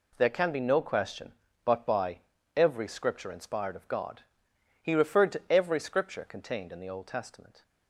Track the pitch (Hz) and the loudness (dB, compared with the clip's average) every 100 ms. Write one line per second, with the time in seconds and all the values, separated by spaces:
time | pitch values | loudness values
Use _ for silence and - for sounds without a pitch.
0 | _ - 120 - 180 139 123 147 156 107 | _ 0 0 2 -2 0 2 2 2 -2
1 | 98 - - _ _ _ - 117 - 104 | -2 -8 -16 _ _ _ 0 0 2 0
2 | 92 87 _ _ _ - 165 120 107 - | -2 -8 _ _ _ 2 2 2 -8 -2
3 | 127 - 98 87 - 113 98 90 _ 117 | -4 -2 -12 -12 -8 -6 -6 -8 _ -6
4 | - - _ _ _ _ _ _ - 156 | -6 -12 _ _ _ _ _ _ 0 2
5 | 151 202 190 - - 175 180 156 - 190 | 4 6 4 2 4 4 4 -2 0 -4
6 | 190 - - 101 - 117 87 85 92 95 | -4 -10 -12 -14 -8 -8 -8 -12 -10 -10
7 | 92 127 - - - _ _ _ | -8 -10 -10 -20 -20 _ _ _